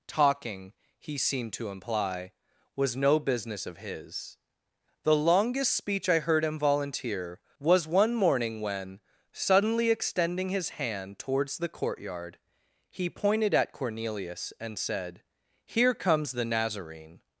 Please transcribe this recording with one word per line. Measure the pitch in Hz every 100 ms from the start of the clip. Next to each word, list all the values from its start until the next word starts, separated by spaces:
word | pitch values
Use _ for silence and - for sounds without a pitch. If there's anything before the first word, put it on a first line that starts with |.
| -
Talking, | - 143 139 120 95 95 _ _ _
he | - 143
seemed | - 135 117
to | - 113
imply, | 95 104 110 98 90 92 _ _ _ _
was | - 135
no | 120 139 156
business | 135 123 110 101
of | 92 85
his. | 107 82 80 - - - _ _ _ _ _ _
The | 156
longest | 151 156 180 226 254 269
speech | - - 196 -
I | 165
heard | 143 156
him | 156 151
volunteer | 147 143 143 - 120 98 87 90 _ _
was | 143 180 156
one | 175 226
morning | 240 185 131 117 110
when, | 107 98 95 95 _ _ _
suddenly | - - 190 214 226 233
extending | 226 - - 170 180 185
his | 190 175
hand | - 127 101 95 104
towards | - 135 139 -
the | 165
courtyard, | - 123 - 101 90 87 - _ _ _ _ _
he | - 175
pointed | - 208 220 214
at | 156 120
Cornelius | - 123 110 113 107 87 87 - -
and | 113 107
said, | - 104 90 87 _ _ _ _
"Here | _ 226 247
comes | 240 190 156 143
the | 123
Nazarene." | 117 113 113 104 82 80 80 85 _ _